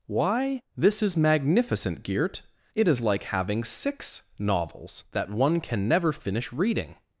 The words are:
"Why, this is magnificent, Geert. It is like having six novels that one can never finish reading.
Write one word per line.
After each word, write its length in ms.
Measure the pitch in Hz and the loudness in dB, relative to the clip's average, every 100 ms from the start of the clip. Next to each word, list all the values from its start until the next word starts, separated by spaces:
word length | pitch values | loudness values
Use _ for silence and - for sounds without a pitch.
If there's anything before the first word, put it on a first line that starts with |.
| - | -2
"Why, 540 | 107 160 233 269 269 _ | 0 0 0 -2 -4 _
this 260 | - 175 208 | 2 2 4
is 140 | 208 | 0
magnificent, 880 | 160 156 156 139 196 240 107 98 80 | 2 4 4 4 2 2 -2 -2 -4
Geert. 400 | - 98 180 - - _ _ | -2 -2 -2 -4 -16 _ _
It 140 | - 196 | 0 2
is 140 | 123 | 2
like 220 | 117 98 | 2 0
having 400 | - 98 92 107 | -2 -2 0 -2
six 680 | 120 - 277 277 - - _ - | -2 -2 -2 -2 -6 -6 _ -4
novels 640 | 104 92 85 - 87 - - | 0 0 -2 -8 -14 -14 -8
that 180 | 101 95 | -6 -4
one 320 | 104 139 170 | 0 2 0
can 260 | - 110 101 | -2 -2 2
never 240 | 170 170 | 2 0
finish 420 | 147 - 101 - | -2 -4 -4 -4
reading. 420 | 123 220 160 73 85 _ _ | -2 -2 -2 -6 -14 _ _